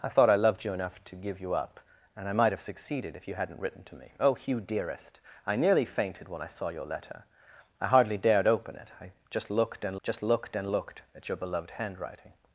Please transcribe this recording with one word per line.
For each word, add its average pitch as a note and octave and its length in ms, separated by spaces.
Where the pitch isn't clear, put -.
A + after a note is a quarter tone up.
I - 60
thought A#2+ 220
I G#2 40
loved G#2 300
you G#2 80
enough F#2 320
to - 100
give F#2 240
you F#2 140
up D#2 260
and G2 100
I G2+ 60
might A2 180
have F#2+ 100
succeeded G2 540
if - 120
you F#2 80
hadn't F2+ 240
written - 260
to - 100
me. B1 240
Oh, C3+ 140
Hugh B2+ 260
dearest, F#2+ 600
I G2+ 80
nearly D3+ 300
fainted G2 420
when E2+ 140
I E2 60
saw - 200
your D#2+ 180
letter. - 380
I G2 80
hardly G#2+ 300
dared G2+ 300
open A2 280
it - 160
I F2+ 100
just - 180
looked A2 360
and F#2+ 180
just - 180
looked A2+ 340
and G2 160
looked G2 300
at - 120
your F#2 100
beloved F2+ 340
handwriting. F#2 600